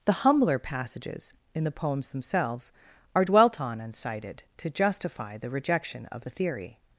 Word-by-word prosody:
The 205 -2 +2
humbler 265 - +6
passages 130 -2 -6 0.2
in 160 - -2
the 155 - -1
poems 140 -3 -3
themselves 125 -2 -2 0.4
are 185 0 +5
dwelt 215 +2 +7
on 120 -5 -5
and 110 0 -11
cited 110 -3 -5
to 165 - -5
justify 175 - -1
the 120 - -8
rejection 150 +6 -2
of 120 -1 -12
the 125 - -9
theory. 130 - -5
140 Hz, 165 wpm, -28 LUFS, 120-180 Hz, 0.4 s, dwelt